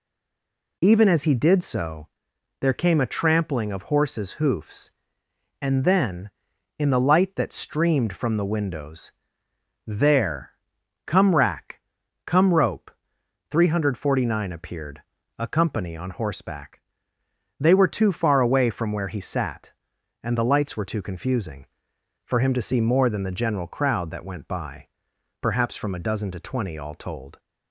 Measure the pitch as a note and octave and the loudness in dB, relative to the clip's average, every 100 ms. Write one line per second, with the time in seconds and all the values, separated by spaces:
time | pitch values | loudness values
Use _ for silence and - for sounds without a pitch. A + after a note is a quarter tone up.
0 | _ _ _ _ _ _ _ _ F#3+ G#3+ | _ _ _ _ _ _ _ _ 4 6
1 | G#3 E3 D#3+ B2 D3 F#3 - A2 E2 D#2 | 6 4 2 2 4 2 0 -4 -4 -8
2 | D2+ _ _ _ _ _ C3+ B2+ F3 D#3+ | -14 _ _ _ _ _ -2 0 2 2
3 | B2+ - D#3+ D#3+ E3 B2+ G#2+ F#2+ - D3 | 0 -2 2 2 0 -2 -2 -6 -2 0
4 | D3 - G2 - D3+ F2+ - - - _ | 0 -2 -8 -2 0 0 -6 -16 -16 _
5 | _ _ _ _ _ _ C#3 C3+ C#3 F#3+ | _ _ _ _ _ _ -2 0 2 2
6 | A#2 F2 G2+ _ _ _ _ - D3 B2+ | 0 -4 -12 _ _ _ _ -2 0 2
7 | C3 D#3+ F#3+ - G#2+ - - D3+ E3+ D3+ | 4 4 2 -2 -4 -2 -4 0 2 2
8 | A2+ F2+ A#2 A2 G2+ G#2+ G2+ E2 D2 D#2 | 0 -2 -2 0 0 -2 -2 -6 -10 -14
9 | - _ _ _ _ _ _ _ - G#2 | -18 _ _ _ _ _ _ _ -8 0
10 | D3 C#3+ F#2+ C#2+ - _ _ _ _ _ | 4 4 2 -4 -12 _ _ _ _ _
11 | - F3+ G3+ D#3+ A#2 D#2 _ - _ _ | 2 4 6 6 2 0 _ -20 _ _
12 | _ _ - F3+ F#3+ E3 A#2 D2+ - _ | _ _ 0 2 4 4 2 -2 -14 _
13 | _ _ _ _ _ D3+ E3+ E3+ D3 C3 | _ _ _ _ _ 2 2 4 0 0
14 | C#3+ C3+ A#2+ A2 G2 E2 - E2+ D2+ C#2+ | 0 2 2 -2 -4 -8 -8 -8 -8 -12
15 | _ _ _ - A#2 D#3+ E3 - F2+ D#2+ | _ _ _ -8 -2 2 2 0 -4 -6
16 | F#2 - G#2+ - - D2+ C#2+ _ _ _ | -8 -4 -4 -4 -10 -10 -12 _ _ _
17 | _ _ _ _ _ _ D3 F#3 F#3+ - | _ _ _ _ _ _ 4 4 4 4
18 | G#3+ E3+ D#3+ C#3 A#2+ C3 A#2+ - G#2+ G#2 | 0 2 2 4 4 4 2 0 -4 -2
19 | G2 G#2 - B2+ F#2 C#2 - _ _ _ | -4 -6 -4 -4 -4 -8 -20 _ _ _
20 | _ _ A#2 A#2 A#2 C#3+ D3 - G2 A2 | _ _ -4 0 2 2 0 -4 -4 -6
21 | G2 F#2 C3 B2+ F2 C#2 - _ _ _ | -6 -4 -2 -2 -2 -12 -18 _ _ _
22 | _ _ _ A#2+ C3+ B2+ - B2 A2+ C3 | _ _ _ 0 2 0 0 0 2 2
23 | B2+ G#2 F#2+ F#2 A#2 G2+ F2 - C#3+ G#2+ | 2 0 -4 -2 -2 -2 -6 -2 0 0
24 | E2+ D#2+ F#2+ F2+ - F2+ D2+ C#2+ - _ | -4 -8 -10 -12 -8 -8 -6 -12 -20 _
25 | _ _ _ _ A#2+ G#2 A#2+ - G#2 F2+ | _ _ _ _ -2 -2 -4 -4 -6 -4
26 | E2+ G#2+ G2+ F2 - B2+ G2 D#2 D2 D2+ | -4 -2 -4 -6 -6 -6 -4 -6 -10 -10
27 | F#2 D2+ C2+ - _ _ _ | -10 -10 -12 -20 _ _ _